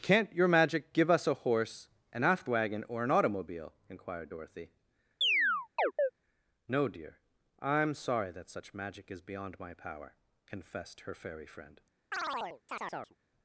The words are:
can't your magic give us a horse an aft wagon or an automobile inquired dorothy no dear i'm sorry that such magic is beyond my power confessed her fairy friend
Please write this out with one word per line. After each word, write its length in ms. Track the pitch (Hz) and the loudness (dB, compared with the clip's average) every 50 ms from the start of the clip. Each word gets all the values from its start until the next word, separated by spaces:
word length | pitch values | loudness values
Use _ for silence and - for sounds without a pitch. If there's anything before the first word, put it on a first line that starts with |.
can't 320 | - - 185 226 214 - - | 6 6 6 6 6 2 2
your 140 | 170 180 | 4 6
magic 460 | 180 170 165 160 147 165 156 - _ - | 8 8 8 8 6 4 -4 -4 _ 2
give 160 | 160 165 160 | 4 6 6
us 180 | 175 156 - | 6 4 4
a 80 | 160 139 | 0 -2
horse 540 | - - 131 117 113 113 - - - - _ _ _ _ _ | 0 2 2 2 2 2 -2 -6 -18 -20 _ _ _ _ _
an 120 | - 117 131 | -4 0 2
aft 240 | 165 185 185 - | 2 2 2 0
wagon 360 | 131 120 113 110 104 107 104 - | 0 2 2 2 0 -2 -6 -6
or 160 | - 120 117 120 | -6 -6 -4 0
an 80 | 127 | 2
automobile 640 | 156 196 175 123 101 95 85 85 87 82 78 76 _ _ _ | 4 4 4 2 0 -2 -6 -8 -10 -10 -10 -12 _ _ _
inquired 440 | _ 95 90 - - 90 85 80 73 | _ -18 -14 -10 -10 -8 -8 -8 -10
dorothy 420 | 85 80 78 - _ 82 85 - _ _ _ _ _ _ _ _ _ _ 1077 1077 - - - 1077 1077 1077 988 - _ 988 508 - - - 571 508 _ _ _ _ _ _ _ _ _ _ _ | -12 -12 -12 -12 _ -14 -16 -16 _ _ _ _ _ _ _ _ _ _ 0 2 2 2 2 2 0 -2 -4 -6 _ 0 0 0 2 0 0 0 _ _ _ _ _ _ _ _ _ _ _
no 200 | - 123 139 143 | -2 0 0 0
dear 320 | 113 - 85 78 76 - _ _ _ _ _ _ _ _ _ | 0 -4 -10 -16 -16 -18 _ _ _ _ _ _ _ _ _
i'm 340 | - 135 143 151 151 156 143 | -2 0 2 2 2 0 -2
sorry 380 | - - - 123 113 101 92 | -4 -2 -2 0 0 -2 -4
that 180 | 80 90 85 - | -8 -12 -16 -12
such 240 | - 92 - - - | -12 -14 -14 -12 -10
magic 360 | 101 98 101 92 101 95 - | -8 -8 -8 -8 -12 -12 -12
is 120 | 101 90 | -12 -12
beyond 380 | 87 - 98 98 98 95 85 - | -10 -10 -10 -8 -8 -10 -12 -12
my 140 | 92 87 85 | -14 -14 -14
power 420 | - - 90 80 76 71 67 _ _ _ _ _ _ _ | -12 -12 -12 -10 -10 -14 -16 _ _ _ _ _ _ _
confessed 560 | - - 95 85 - - 98 85 - - - | -12 -12 -12 -12 -10 -10 -10 -10 -10 -16 -14
her 140 | - - 92 | -12 -12 -12
fairy 320 | - - 95 82 80 76 | -10 -10 -12 -12 -12 -14
friend 340 | - - - 76 73 76 - _ _ _ _ _ _ - 370 349 320 269 240 214 180 151 120 _ _ - 226 226 175 - 147 113 _ - _ _ _ _ _ | -16 -16 -18 -18 -18 -20 -20 _ _ _ _ _ _ -8 -6 -6 -6 -6 -6 -8 -10 -12 -16 _ _ -10 -8 -8 -8 -8 -8 -10 _ -18 _ _ _ _ _